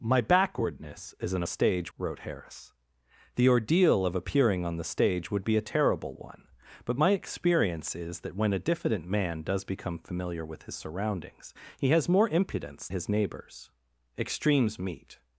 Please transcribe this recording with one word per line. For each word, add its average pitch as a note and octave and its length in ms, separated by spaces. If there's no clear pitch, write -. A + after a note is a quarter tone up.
"My A#2+ 160
backwardness A2+ 1000
is F#2 140
an F2 140
stage," F#2 520
wrote E2 220
Harris... - 520
"The B2 140
ordeal B2 580
of F2 80
appearing F#2+ 500
on E2+ 120
the E2 80
stage F#2+ 440
would G2+ 140
be G#2+ 140
a G#2+ 160
terrible F#2 400
one, - 340
but B2 120
my D#3+ 140
experience C#3+ 840
is E2+ 280
that F2 160
when G#2 160
a F#2+ 80
diffident A2+ 480
man F2+ 340
does F#2+ 220
become F2+ 340
familiar F2 460
with D#2 180
his - 140
surroundings F#2+ 760
he C3+ 100
has D3+ 180
more F#3+ 220
impudence A2 640
his F#2 180
neighbors. - 600
Extremes C3 580
meet." - 400